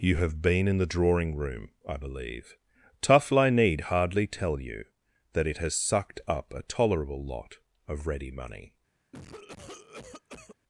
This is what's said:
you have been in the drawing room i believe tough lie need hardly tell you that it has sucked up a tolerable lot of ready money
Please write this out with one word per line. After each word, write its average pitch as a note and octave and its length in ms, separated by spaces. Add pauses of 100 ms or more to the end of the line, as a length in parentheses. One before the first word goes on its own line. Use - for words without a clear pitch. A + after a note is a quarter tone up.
you F2+ 120
have D#2 260
been F2+ 260
in G2 120
the F#2 80
drawing E2+ 480
room C2 340 (180)
i D2 80
believe C2 600 (460)
tough C#3 280
lie C3+ 200
need G#2+ 300
hardly F2+ 440
tell D#2+ 340
you A1 260 (480)
that D#2+ 120
it D2+ 140
has D#2+ 160
sucked - 520
up C#2 280
a C2 80
tolerable D2+ 600
lot B1+ 340 (300)
of D2 200
ready C#2 240
money A#1+ 460 (1900)